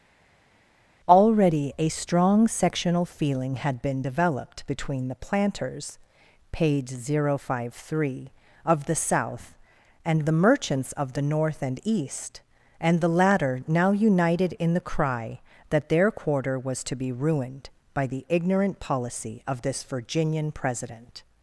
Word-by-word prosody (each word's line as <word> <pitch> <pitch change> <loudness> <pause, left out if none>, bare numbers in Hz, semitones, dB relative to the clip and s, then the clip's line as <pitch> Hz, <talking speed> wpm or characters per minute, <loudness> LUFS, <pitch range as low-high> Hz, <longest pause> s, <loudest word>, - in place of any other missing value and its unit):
Already 180 - +7
a 160 0 +1
strong 185 +8 +4
sectional 175 -3 +1
feeling 135 -5 -3
had 135 -3 -3
been 135 -1 -3
developed 150 +6 -2
between 135 -2 -5
the 130 - -7
planters 195 -9 -3 0.5
(page 145 -5 0
zero 145 +3 -1
five 120 -3 -5
three) 135 -3 -5 0.3
of 165 -3 +2
the 165 0 -1
South - - -1 0.5
and 160 -2 +1
the 160 - +2
merchants 160 - +3
of 140 -3 -5
the 145 - -3
North 155 0 -1
and 130 -2 -4
East, 210 -11 -4 0.4
and 165 +1 +3
the 175 - +2
latter 165 -7 +3
now 170 +4 +3
united 185 -4 +3
in 170 0 0
the 180 - +1
cry 125 -8 -3 0.3
that 150 -3 +1
their 180 +7 +4
quarter 135 -8 -2
was 130 0 -5
to - - -6
be 130 0 -5
ruined 135 -1 -3 0.2
by 140 -1 -1
the 130 0 -7
ignorant 190 +2 +1
policy 120 -4 -5
of 135 -2 -4
this 135 -1 -4
Virginian 155 +4 -2
President. 120 -4 -7
150 Hz, 135 wpm, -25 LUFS, 130-170 Hz, 0.5 s, Already